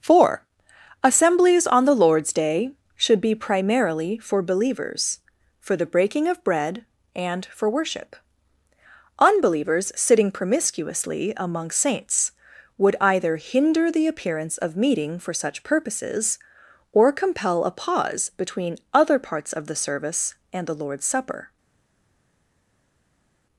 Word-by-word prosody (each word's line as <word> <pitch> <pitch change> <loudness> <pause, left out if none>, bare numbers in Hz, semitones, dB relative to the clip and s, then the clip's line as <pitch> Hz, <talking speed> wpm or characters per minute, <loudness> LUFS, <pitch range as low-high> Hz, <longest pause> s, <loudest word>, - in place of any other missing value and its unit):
Four, 330 +3 +5 0.6
Assemblies 345 +5 +6
on 250 +1 +5
the 290 - +6
Lord's 160 - +3
day 165 +10 -1 0.2
should 225 -5 +3
be 220 -1 +1
primarily 200 -3 -1
for 205 -3 -2
believers, 195 +8 -2 0.4
for 200 - -2
the 175 -2 -2
breaking 200 - 0
of 355 0 -3
bread, 170 +6 -2 0.3
and 180 +1 -5
for 215 - -3
worship; 315 - -5 1.0
unbelievers 175 - +3
sitting 220 -4 +4
promiscuously 210 - -2
among 170 -3 -6
saints 280 - +1 0.5
would 200 0 +4
either 185 -4 +2
hinder 315 - +1
the 320 -1 +1
appearance 160 - -4
of 175 -2 -5
meeting 190 - -1
for 175 -1 -8
such - - -5
purposes, 230 -7 -2 0.5
or 225 +6 +7
compel 280 - -2
a - - -2
pause 355 - -2
between 175 -6 -6 0.2
other 295 0 +5
parts 160 -9 -8
of 160 -2 -8
the 160 - -8
service 145 +3 -2 0.2
and 180 -1 -7
the 165 -1 -5
Lord's 145 -2 -7
Supper. 260 - -3
200 Hz, 120 wpm, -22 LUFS, 165-270 Hz, 1.0 s, or